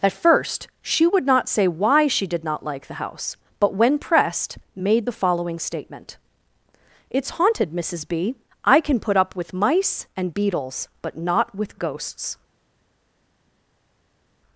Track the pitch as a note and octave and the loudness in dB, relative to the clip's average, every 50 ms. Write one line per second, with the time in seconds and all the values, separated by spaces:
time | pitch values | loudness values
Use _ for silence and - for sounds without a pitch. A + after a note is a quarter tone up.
0 | - G3 - - - E4+ D4+ - C#3+ - - - - - _ _ _ - - - | 0 0 -2 2 4 4 4 4 2 -4 -8 -10 -10 -14 _ _ _ -6 0 2
1 | D#4+ E4+ G4+ F#4 C4 C4+ C4 B3+ - - - G#3+ G3 F#3 D#3+ D#3+ G3 A3+ C4+ D4+ | 4 4 4 2 2 4 2 2 2 0 0 2 2 2 2 0 0 2 4 4
2 | D4+ C#4 - - G3+ E3 F3 D#3+ D#3 D#3+ D#3 - - D3+ C#3+ C#3 - - D3 - | 4 2 0 -2 -2 -2 -4 -4 -2 -4 -6 -4 -6 -8 -8 -8 -10 -12 -8 -8
3 | B2+ F#2+ - - - - - _ _ _ _ _ G#3 - - F#3+ A3+ B3+ D4 D4 | -8 -8 -8 -10 -12 -12 -12 _ _ _ _ _ 0 0 4 4 4 4 4 0
4 | - - E4+ C#4+ C#3+ E3 E3+ - - - - - - _ _ F#3+ F3+ G3+ A3 A#3 | 0 2 4 4 4 2 -2 -6 -8 -8 -10 -16 -18 _ _ -4 2 2 2 2
5 | G#3 B3 G#3+ - F#3+ F3+ F3 E3+ F3 F3 E3 E3 - - - D#3 - _ C#3+ B2+ | 2 -2 -4 0 0 2 2 0 -2 -4 -4 -6 -6 -6 -6 -6 -8 _ -16 -16
6 | - - - _ _ _ _ _ _ _ _ _ _ _ _ _ _ _ _ _ | -16 -18 -20 _ _ _ _ _ _ _ _ _ _ _ _ _ _ _ _ _
7 | _ _ - C#4 C4 - - - E4+ A4 A4+ - - D#3 D#3 F3 - - F3+ D#3+ | _ _ -4 -2 -2 -4 -2 2 2 2 4 2 -2 -2 -2 -6 -4 -4 -8 -8
8 | D#3+ _ E3+ D#3+ F3 A3 C4+ _ _ _ _ _ - G#3 B3 E4 D#4+ - C#4 G#3+ | -6 _ -4 -2 -2 -2 -4 _ _ _ _ _ 2 4 4 4 4 2 0 0
9 | - - G3 G3 F#3 - - F#3 E3+ - - F#3 G3 A#3 D#4 F#4+ G4 - - - | 2 2 2 2 2 2 -2 -8 -6 -6 -2 0 0 2 2 2 0 0 -6 -6
10 | - _ _ - F#3+ F3+ D#3 G3+ G3+ G3+ F3+ D#3 C3 C3 - - - _ _ _ | -12 _ _ -4 -4 -2 -2 0 0 0 0 -2 -4 -6 -8 -10 -12 _ _ _
11 | - D#3+ - - E3 F3+ F3 G3+ A#3 - - F#3+ G#3 - - - E3+ D#3 C3+ D3 | -10 -8 -6 -4 -2 0 0 0 0 -2 -4 -6 -6 -6 -4 -4 -4 -4 -4 -6
12 | - - - - - - - _ _ _ _ _ _ _ _ _ _ _ _ _ | -10 -12 -10 -10 -10 -10 -10 _ _ _ _ _ _ _ _ _ _ _ _ _
13 | _ _ _ _ _ _ _ _ _ _ _ _ _ _ _ _ _ _ _ _ | _ _ _ _ _ _ _ _ _ _ _ _ _ _ _ _ _ _ _ _
14 | _ _ _ _ _ _ _ _ _ _ _ | _ _ _ _ _ _ _ _ _ _ _